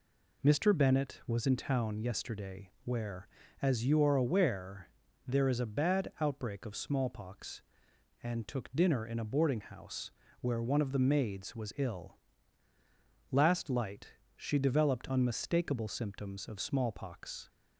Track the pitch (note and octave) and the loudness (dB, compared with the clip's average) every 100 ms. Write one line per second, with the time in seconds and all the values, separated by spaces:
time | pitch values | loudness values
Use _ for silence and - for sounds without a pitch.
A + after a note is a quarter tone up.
0 | _ _ _ _ C#3+ D3+ G#3 E3+ C3+ C3+ | _ _ _ _ 4 4 4 4 4 4
1 | C#3 - - A#2 C3+ B2+ - B2+ A2 G#2+ | 0 -8 -2 0 2 0 2 0 0 -2
2 | A#2 A2+ - G#2 G2 F#2+ F#2+ _ B2 A#2+ | -4 -4 -4 -6 -6 -10 -14 _ -4 -2
3 | G#2+ F2+ - - - _ C#3 A#2+ B2 D3+ | -2 -6 -12 -20 -20 _ 0 2 4 4
4 | D3 C#3 B2+ F#3 D#3 G2 F#2 G2 - _ | 4 4 4 4 2 0 -6 -12 -16 _
5 | _ _ B2 C3+ C3+ B2 A#2 G#2 E3 F#3+ | _ _ 0 2 4 2 -2 0 0 0
6 | F#3+ - D3+ C3+ A#2 G2+ A2 - - C#3 | -2 -2 -2 0 -6 -6 -8 -8 -2 0
7 | B2+ - F#2+ G2 - - _ _ _ _ | 0 -4 -12 -12 -14 -16 _ _ _ _
8 | _ _ A#2+ A#2 - C3+ - C3+ F#3 B2+ | _ _ -6 -4 -4 -6 -4 2 2 2
9 | A2+ A#2 G#2+ C3+ D#3+ A#2 - F#2 F2+ - | 0 -4 0 2 2 0 -4 -16 -12 -12
10 | - _ _ _ B2 A#2 A#2 D3 C#3 C3 | -12 _ _ _ -2 -2 2 2 2 2
11 | B2+ D3 A#2 G2 - A2+ G#2+ - C3 F#2+ | 4 4 0 -4 -8 -8 -8 -2 -2 -2
12 | E2+ - _ _ _ _ _ _ _ _ | -10 -18 _ _ _ _ _ _ _ _
13 | _ _ _ B2+ D#3 F3+ - B2 G#2 G2+ | _ _ _ 4 4 2 0 -2 -2 -8
14 | - - _ _ - C#3+ C3+ C3+ D3+ B2+ | -16 -20 _ _ -2 2 2 4 2 0
15 | - C3 B2 A#2 - E3+ E3+ A2+ A2 - | 0 2 2 0 0 0 0 -2 -2 -4
16 | G#2 - G2+ G2 - G2+ - C3+ B2 - | -6 -4 -8 -8 -10 -8 -2 0 0 -4
17 | F#2 - - - - _ _ | -10 -10 -12 -14 -14 _ _